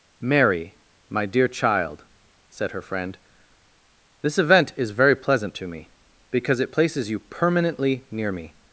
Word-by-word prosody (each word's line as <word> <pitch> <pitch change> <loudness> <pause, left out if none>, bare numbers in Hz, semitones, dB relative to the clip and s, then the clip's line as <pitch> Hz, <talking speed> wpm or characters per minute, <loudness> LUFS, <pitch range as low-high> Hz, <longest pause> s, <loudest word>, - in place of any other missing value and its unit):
'Mary, 120 - +2 0.3
my 105 0 -2
dear 125 +6 +3
child,' 125 0 -1 0.4
said - - -6
her - - -8
friend, 95 0 -7 1.0
'this 150 +4 -1
event 185 -3 +6
is 125 -4 -3
very 130 +7 +5
pleasant 130 -7 -1
to 95 - -9
me, 80 -2 -14 0.4
because 125 +1 0
it 130 - -2
places 150 -8 0
you 105 - -3
permanently 160 -7 -1
near 110 -2 -4
me. 85 -4 -11
125 Hz, 145 wpm, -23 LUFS, 100-140 Hz, 1.0 s, event